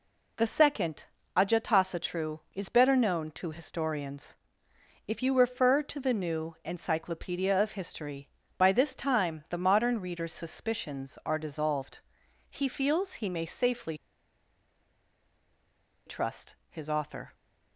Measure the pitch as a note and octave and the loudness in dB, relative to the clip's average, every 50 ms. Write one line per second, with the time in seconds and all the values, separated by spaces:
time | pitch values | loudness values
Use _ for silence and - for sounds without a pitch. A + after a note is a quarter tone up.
0 | _ _ _ _ _ _ _ - A3+ A3 - - D#4 D4 D4 - F#3 D#3+ D#3 - | _ _ _ _ _ _ _ 0 0 0 6 6 6 6 6 0 -2 -2 -2 -6
1 | - _ _ _ _ _ _ F3+ G3+ G3 A3+ A3+ - - A3+ G3 F#3 - - E3+ | -16 _ _ _ _ _ _ 2 4 4 4 2 2 4 4 4 4 4 -4 -4
2 | - - - E3+ D#3 D#3 D#3 D#3 _ _ _ G3 G3+ - - A#3+ B3+ C4+ C4+ B3+ | -4 -4 -4 -2 -2 -2 -4 -8 _ _ _ -8 -8 2 4 6 6 6 6 4
3 | A#3+ G3+ F3 E3 D#3 D#3 - - - E3 D3+ D#3 - - - E3+ D#3+ D#3+ D#3 D3 | 4 4 2 0 -2 -4 -8 -6 -6 -6 -6 -6 -12 -8 -4 -2 -2 0 -2 -2
4 | C#3+ C#3 C#3+ C#3+ - - - _ _ _ _ _ _ _ _ _ _ _ _ _ | -4 -6 -8 -10 -12 -18 -20 _ _ _ _ _ _ _ _ _ _ _ _ _
5 | _ - A3 - B3 C4 C4+ B3+ B3 B3 B3 - B3+ B3 C4 D4 D4 - - D4 | _ -6 -4 0 0 2 6 6 4 4 4 2 4 4 4 4 0 -2 -8 -2
6 | B3 C4+ A#3+ G#3 F#3 E3+ E3 D#3+ D#3 E3 E3 _ _ E3 F3+ F3 - - D#3+ E3 | 0 0 0 0 0 0 -2 -2 -2 -6 -10 _ _ -8 -8 -6 -2 -2 -2 -2
7 | - - E3+ D#3+ - - F3 F3 F#3 F#3+ G3 F#3 G#3+ G#3+ - G3+ F3 - - - | 0 -4 -6 -6 -4 -6 -2 0 0 2 2 2 2 0 -2 -8 -8 -8 -8 -8
8 | D#3 D3 C#3+ C#3 C#3 _ _ _ _ _ _ _ F#3 F#3+ F#3+ G#3+ C#4+ D4 - - | -8 -8 -8 -10 -12 _ _ _ _ _ _ _ 4 4 4 4 2 0 -2 -6
9 | - C#4 C4 A3 F#3 E3+ D#3+ D#3 - _ - F3 F3+ F#3 G3 G#3+ A#3 B3 B3 G#3+ | -2 0 2 2 2 0 -2 -6 -8 _ -4 0 2 4 4 4 4 2 -2 -2
10 | F3+ F3+ F3 E3 E3+ E3 - - E3+ D#3+ - - _ A3 A3+ - - D#3 C#3 C3+ | -4 -6 -4 -4 -6 -6 -6 -8 -10 -10 -10 -6 _ -4 -4 -4 -4 -6 -6 -6
11 | C3+ C#3 - - _ D#3 D#3 D#3 D#3 D3+ C#3 D3+ D3+ D#3 D3 C#3 C3 - - - | -6 -8 -12 -10 _ -2 -2 -2 -2 -6 -4 0 0 0 0 0 -4 -8 -16 -20
12 | _ _ _ _ _ _ _ _ _ _ - - C#4+ C4 - - C4+ C#4 D4+ F4 | _ _ _ _ _ _ _ _ _ _ -4 -2 -2 -2 -2 0 0 2 2 0
13 | G4 - - - A3 F#3+ F3+ E3 E3 D#3+ - - B3 B3 B3 - - E3+ D#3 D3+ | 0 -4 -6 -6 -4 -2 -2 -2 -4 -4 -2 0 0 0 0 -2 -6 -8 -8 -8
14 | _ _ _ _ _ _ _ _ _ _ _ _ _ _ _ _ _ _ _ _ | _ _ _ _ _ _ _ _ _ _ _ _ _ _ _ _ _ _ _ _
15 | _ _ _ _ _ _ _ _ _ _ _ _ _ _ _ _ _ _ _ _ | _ _ _ _ _ _ _ _ _ _ _ _ _ _ _ _ _ _ _ _
16 | _ - - - C#3 A#2 - - - - - _ _ _ _ D#3+ C#3+ D#3 D3+ D3+ | _ -14 -4 -2 -2 -2 -2 -6 -16 -16 -18 _ _ _ _ -10 -4 -2 -2 -2
17 | D3 - - A#2+ A#2 - - _ _ _ _ _ _ _ _ | -2 -4 -8 -12 -12 -12 -16 _ _ _ _ _ _ _ _